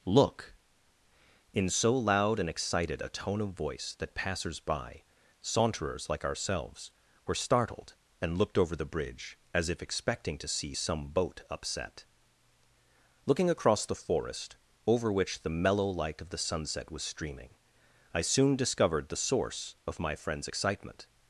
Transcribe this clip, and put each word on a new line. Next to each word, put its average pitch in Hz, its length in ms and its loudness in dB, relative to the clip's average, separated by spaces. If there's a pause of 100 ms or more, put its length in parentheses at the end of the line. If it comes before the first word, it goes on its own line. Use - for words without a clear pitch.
look!" 101 480 4 (960)
in 95 160 2
so 117 260 4
loud 104 440 4
and 87 100 0
excited 80 540 -2
a 67 60 -6
tone 101 300 -4
of 104 140 -4
voice 73 460 -6
that - 160 -8
passers 87 440 -4
by, 65 440 -4 (400)
saunterers 107 680 0
like 78 160 -2
ourselves, 71 640 -4 (380)
were 92 60 0
startled - 640 0 (260)
and 85 160 0
looked 104 200 2
over 82 200 2
the 76 100 -4
bridge 69 500 -6 (160)
as 87 140 4
if 85 140 -2
expecting - 560 -4
to - 100 -10
see - 260 -4
some 76 360 -4
boat 85 420 0
upset. - 560 -8 (1200)
Looking 175 240 4
across 117 360 4
the 95 100 -2
forest, - 600 -4 (300)
over 113 260 4
which 95 300 0
the - 80 -4
mellow 95 380 2
light 80 340 -4
of 82 80 -14
the 92 80 -6
sunset 78 540 -4
was 76 100 -8
streaming, 69 540 -10 (580)
I 85 80 2
soon 135 340 6
discovered 87 540 2
the 76 60 -6
source - 580 -2 (140)
of 73 100 -8
my 78 160 -2
friend's 73 340 -6
excitement. - 640 -6 (220)